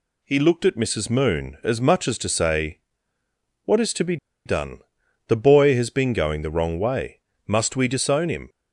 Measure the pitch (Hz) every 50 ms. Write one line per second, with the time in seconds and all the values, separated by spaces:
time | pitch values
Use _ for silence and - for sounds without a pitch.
0 | _ _ _ _ _ _ 139 139 143 165 170 _ - 190 - 113 113 - - 113
1 | 101 - 113 131 139 120 85 73 67 65 67 - - - 120 113 127 139 180 185
2 | - 139 113 - - 90 - - 87 80 80 78 78 78 - _ _ _ _ _
3 | _ _ _ _ _ _ _ _ _ _ _ _ _ - 208 220 233 - - -
4 | 180 170 180 147 _ _ _ _ _ - 98 80 73 69 64 - _ _ _ _
5 | _ _ _ _ _ - - 110 110 143 143 147 143 147 131 120 120 113 _ 135
6 | 131 127 113 95 78 76 76 76 78 78 78 82 82 85 82 85 101 123 135 110
7 | 67 58 - _ _ _ _ _ _ - 101 110 113 - - 127 131 120 131 127
8 | - - 139 151 175 165 113 69 64 - _ _ _ _